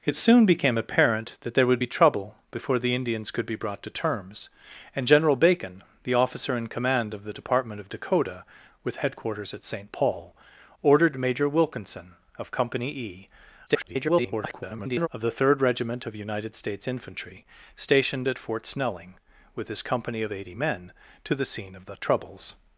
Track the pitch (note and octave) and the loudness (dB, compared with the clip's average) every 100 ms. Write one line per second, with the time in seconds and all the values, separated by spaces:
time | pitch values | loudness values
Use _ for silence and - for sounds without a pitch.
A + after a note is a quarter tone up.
0 | - C#3+ - B3 G#3+ E3+ C3+ A#2 - - | 0 2 8 8 8 6 4 2 2 4
1 | C#3 A2 A2+ - A#2+ B2+ B2+ A#2+ A#2+ - | 4 2 -4 -10 0 2 4 4 0 4
2 | D#3+ A#2 G2 - _ A2+ - B2 B2 B2 | 4 4 -8 -16 _ -10 -2 0 0 -2
3 | B2 A2 G#2+ - A2+ A2 G#2+ G2+ A2 - | -2 -4 -4 -4 -4 -4 -6 -6 -10 -4
4 | D#3+ A#2 F#2 G#2 - _ - - - - | -2 -2 -6 -12 -14 _ -20 -20 -10 -6
5 | B2+ D3 D#3+ C3 E3+ F3+ F#2+ F#2 - _ | 4 6 6 4 4 4 -4 -12 -20 _
6 | - B2 B2+ C3+ - B2 A2+ B2+ B2 B2+ | 0 2 2 0 -4 -4 -4 -4 -2 -2
7 | A2 G#2 G#2 G2+ - B2+ A#2+ G#2 G2 A2+ | -2 -8 -10 -12 0 0 0 -12 -10 -12
8 | - F3+ G#2 F#2 - - - _ B2 - | -2 0 0 -6 -18 -20 -20 _ -8 -4
9 | C#3 - A2+ G#2 G2+ G2+ - G#2 G2+ - | -6 -4 -8 -6 -8 -8 -8 -8 -10 0
10 | C3+ F2+ E2 _ - - - _ D3 D3 | 0 0 -12 _ -20 -20 -20 _ 4 6
11 | E3 C3+ B2+ B2 D3 D3+ D#3 B2 G2+ F2+ | 6 2 -2 0 0 2 0 -2 -10 -14
12 | F2+ F2 _ - - - A#2+ B2 B2+ C#3+ | -16 _ _ -12 -8 -2 -2 -2 -6 -6
13 | A2+ F#2 F#2+ _ - - - D3 - C3 | -10 -12 -20 _ -20 -20 -2 -2 0 -4
14 | D#3 F3 G2+ A2 G2 - F#2 A2 G2+ B2 | 2 2 2 -4 -6 -10 -10 -8 -4 -2
15 | E3+ A2+ A2+ - C3+ C#3 C3 B2 A#2 B2 | -2 0 -2 2 4 6 4 2 -2 -4
16 | A#2+ G#2 G#2 G#2+ A2 - A#2 G2+ - B2+ | -8 -8 -6 -4 -4 -6 -6 -6 -6 -6
17 | - F2+ - F#2+ _ - - - - C#3 | -8 -12 -12 -16 _ -20 -20 -10 4 4
18 | B2+ C3+ B2+ B2+ - A2+ - C#3 B2+ F2+ | 4 -2 -4 -4 -6 -6 -4 -2 -4 -4
19 | F2+ - _ _ _ - G#2+ G#2+ - B2 | -14 -20 _ _ _ -10 -6 -6 -2 -4
20 | - A2+ G#2+ G2 G2 F#2+ D3+ F#2+ F2+ - | -2 -6 -6 -6 -10 -6 -4 -4 -10 -20
21 | - _ - C3+ C3 - G2 F#2+ F#2 G2 | -20 _ -4 -2 -2 -4 -8 -16 -16 -8
22 | - A#2+ E2+ F#2+ - - _ | -2 -2 -2 -8 -8 -8 _